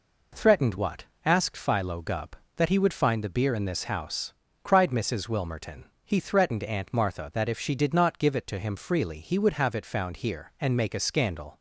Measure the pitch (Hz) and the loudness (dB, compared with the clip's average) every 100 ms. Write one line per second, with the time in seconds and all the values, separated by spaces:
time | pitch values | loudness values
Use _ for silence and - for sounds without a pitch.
0 | _ _ _ - 220 208 127 - 95 - | _ _ _ 2 4 6 4 0 -4 -6
1 | - _ 156 180 - - - 104 92 85 | -20 _ 2 2 0 -4 0 0 0 -6
2 | 82 85 - - _ - 165 196 190 - | -4 -6 -6 -16 _ -2 2 2 2 2
3 | 131 113 104 101 135 113 98 87 - 98 | 2 2 -2 0 0 0 -2 -4 -4 -6
4 | 76 - - _ _ _ - 190 180 123 | -4 -8 -8 _ _ _ 4 4 6 0
5 | - 110 92 110 85 80 - 76 - _ | -2 -4 -2 -4 -4 -8 -12 -14 -20 _
6 | _ 196 - 202 185 110 101 104 95 117 | _ -2 2 2 2 0 -2 -4 -2 0
7 | 104 - 80 113 110 117 - 135 143 165 | 0 -2 -6 -2 -2 -2 -4 0 2 4
8 | 175 - 147 135 - 98 110 98 - 175 | 2 2 0 0 -4 -6 -4 -6 -2 0
9 | 92 78 - 185 208 151 131 107 - 110 | 0 -6 -4 2 2 2 0 -2 -4 -4
10 | 90 82 117 78 - _ 139 123 110 - | -4 -4 -4 -4 -10 _ 0 0 0 -2
11 | - - 113 80 73 - | -2 0 -2 -2 -12 -16